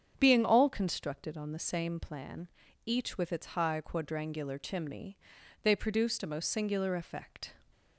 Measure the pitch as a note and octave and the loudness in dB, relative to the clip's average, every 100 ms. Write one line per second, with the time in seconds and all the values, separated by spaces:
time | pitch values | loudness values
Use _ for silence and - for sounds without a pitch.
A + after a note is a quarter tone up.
0 | _ - C4+ B3 A3+ A#3 C#4 - F#3 - | _ 4 6 6 8 8 6 4 -2 -2
1 | D#3 C#3 E3 D#3 D3 D#3 - E3+ E3 E3+ | -6 -6 -8 -8 -6 -6 -4 -2 -2 -4
2 | - D3 D3 D#3 F3 _ - _ - A#3+ | -6 -8 -8 -10 -12 _ -20 _ -2 -2
3 | - - F3 D#3+ - - E3 D#3 - E3+ | -2 -4 -2 -2 -4 -2 0 -2 -4 -6
4 | D3+ D#3 D#3 D3+ C#3 C#3 - F#3 D#3 - | -4 -4 -4 -4 -4 -6 -6 -4 -4 -8
5 | F#3 - - - - - G#3+ G#3 A3 G#3 | -10 -14 -20 -20 -20 0 2 2 2 2
6 | A3+ - E3 D3+ - G#3+ G#3 G3 F#3+ F3+ | 2 0 -4 -4 -2 -2 0 0 0 -2
7 | - D#3 - - - - _ _ _ | -4 -10 -10 -14 -16 -16 _ _ _